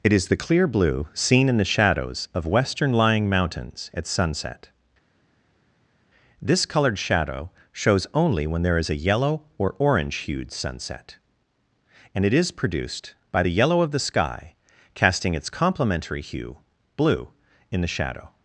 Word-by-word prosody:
It 110 -1 +5
is 100 -2 +3
the - - +3
clear 170 +3 +3
blue 80 - 0
seen 130 +1 +5
in 125 -3 +3
the 100 - +3
shadows 65 -8 +2
of 90 -3 -4
western 130 - +1
lying 110 -3 +3
mountains 90 -10 -3
at - - -7
sunset. 65 -6 -3 1.7
This 180 +6 +3
colored 140 - +1
shadow - - -2 0.2
shows 100 -3 +2
only 150 - +2
when 85 +2 -2
there 85 -2 +2
is 80 - -3
a 75 - -1
yellow 120 - 0 0.2
or 95 -1 -1
orange 140 - +2
hued 65 -2 -7
sunset, 65 -1 -8 1.0
and 95 - +1
it 100 - +3
is 175 +4 +4
produced 60 - -5 0.2
by 90 - +2
the 90 0 +1
yellow 175 - +4
of 170 -4 +1
the 140 - -1
sky - - -2 0.4
casting 95 -1 +3
its 75 - -5
complementary 100 - -1
hue - - -11 0.4
(blue) - - +1 0.5
in 90 - -1
the 85 - -2
shadow. - - -6
95 Hz, 155 wpm, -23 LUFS, -, 1.7 s, It